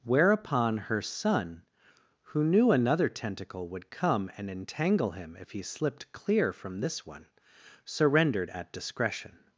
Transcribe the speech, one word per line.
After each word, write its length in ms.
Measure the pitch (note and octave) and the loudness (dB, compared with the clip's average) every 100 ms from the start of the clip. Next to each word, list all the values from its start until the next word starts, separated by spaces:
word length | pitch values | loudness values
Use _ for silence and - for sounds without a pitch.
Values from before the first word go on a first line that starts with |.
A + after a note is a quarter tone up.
Whereupon 720 | A#2 C3 F3+ G#3+ - C3+ A#2 A2 | 4 4 6 4 2 0 2 0
her 200 | - A2 | -2 -2
son, 640 | - - G#3+ E3 E2+ E2+ _ _ _ _ _ _ | -2 -4 0 0 -2 -10 _ _ _ _ _ _
who 200 | - D3+ | -4 0
knew 280 | D#3 F#3+ B3 | 4 4 6
another 360 | C#3 A#2+ D#3+ C#3+ | 4 4 2 0
tentacle 600 | - A2+ G2 F#2+ F#2 F2 | -2 -8 -6 -8 -8 -8
would 240 | F#2 - | -8 -10
come 400 | - F3+ A2+ F#2+ | -2 0 0 -2
and 140 | - G2 | -6 -8
entangle 640 | F#2 F#2 - E3 G3+ A2+ | -6 -8 -2 2 2 2
him 260 | F2 E2 F2+ | -4 -12 -12
if 120 | F#2+ | -10
he 100 | G2+ | -10
slipped 500 | - - D3+ C3 - | -10 -4 -4 -4 -18
clear 400 | - - G#3+ B2 | -8 0 2 2
from 300 | - G2 F#2+ | -2 -8 -4
this 240 | D3 - | -4 -6
one, 220 | - - - _ _ - - - | -12 -16 -18 _ _ -20 -20 -20
surrendered 640 | - - D3+ D3+ E3 G#2 F2+ | -14 0 4 6 4 2 -2
at 220 | F2+ F2 | -6 -10
discretion. 680 | - - - A2+ - - - _ | -10 -12 -2 -2 -2 -12 -20 _